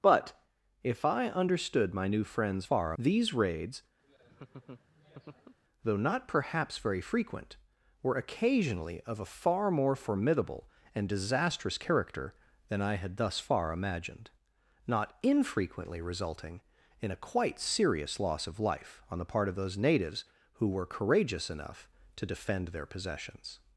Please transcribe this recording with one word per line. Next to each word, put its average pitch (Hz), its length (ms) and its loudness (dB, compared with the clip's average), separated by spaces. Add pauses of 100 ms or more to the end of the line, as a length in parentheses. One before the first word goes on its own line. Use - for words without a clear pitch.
But, - 320 6 (500)
if 123 220 0
I 220 220 2
understood 175 640 2
my 95 140 0
new 104 160 2
friends 98 440 0
far, 85 360 0
these 202 360 2
raids, 92 500 0 (2000)
though 107 140 2
not 165 320 0
perhaps 151 480 -2
very 98 240 0
frequent, - 560 -4 (440)
were 127 140 0
occasionally 123 880 0
of 110 180 -6
a 98 60 -4
far 190 440 2
more 135 280 4
formidable 107 720 0 (260)
and 101 140 0
disastrous 107 680 0
character - 560 -2 (360)
than 101 120 0
I 101 140 0
had 95 220 -6
thus 107 240 -2
far 87 320 0
imagined, 90 580 -6 (560)
not 110 360 0
infrequently 104 760 0
resulting 87 600 -6 (400)
in 101 100 -4
a 92 60 -6
quite - 420 -2
serious 98 600 0
loss 82 260 0
of 90 140 -8
life - 500 -2
on 90 80 -4
the 85 60 -4
part 101 240 2
of 90 80 -2
those 95 200 -4
natives 110 460 2 (300)
who 110 160 2
were 92 180 -2
courageous 113 640 0
enough - 380 -10 (260)
to - 120 -6
defend 92 420 -4
their 82 180 -8
possessions. - 760 -10 (140)